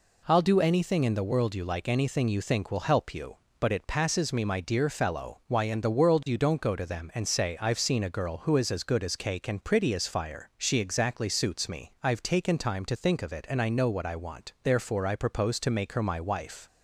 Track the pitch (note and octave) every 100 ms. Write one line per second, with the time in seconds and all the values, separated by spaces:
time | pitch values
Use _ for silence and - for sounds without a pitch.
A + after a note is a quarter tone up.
0 | _ _ - E3+ F3+ F#3+ E3 F3+ F3 F3+
1 | B2 G2+ G2 B2+ A2+ G2 F2+ F2 - B2
2 | C3+ - A#2+ G2+ - A#2+ F#2 G2 - C#3
3 | - D#2+ C2+ - _ _ A#2 G2 - D3
4 | D#3+ - D#3 B2 G#2 F#2+ F2 A#2 D3 -
5 | G#2 D#2 B1+ - _ A#2+ A2 A2 A2 A2+
6 | E3+ D#3+ C#3+ A#2 C#3+ D#3+ B2+ F#2 F2 E2+
7 | E2 A#2+ G#2 - F2+ E2 A2 A#2 - B2+
8 | G2 G2+ F2+ D#2+ - D3 A#2+ F#2 - A#2+
9 | F#2 - A2 F#2 - G2+ - A3 F3 F#2
10 | - - D#2+ D2 - _ - C3 F#2 -
11 | A#2 - G#2+ - G#2+ - - D#2 - _
12 | C3+ A#2+ - F3+ - E3 A#2+ F#2+ F#2+ A#2+
13 | F3+ F3 F2+ - - C3 A2+ A#2 B2+ F#2+
14 | E2+ E2+ E2+ D2+ - _ C3+ B2 - G2+
15 | F#2+ G#2 A#2+ - G#2+ A#2 - A2 G2 B2
16 | G#2 E2+ F2 G2+ - - - _